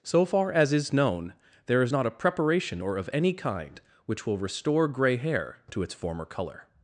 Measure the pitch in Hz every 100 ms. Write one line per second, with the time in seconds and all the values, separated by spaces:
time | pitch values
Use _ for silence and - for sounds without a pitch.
0 | - 170 180 196 190 165 147 147 143 139
1 | 135 90 85 - _ _ - 123 123 139
2 | 117 - 180 175 156 175 - 87 92 98
3 | 90 147 180 185 139 95 73 76 _ _
4 | - 110 - 101 98 - 151 151 160 131
5 | 131 123 151 135 65 - - 104 87 -
6 | 87 82 80 - 85 - - _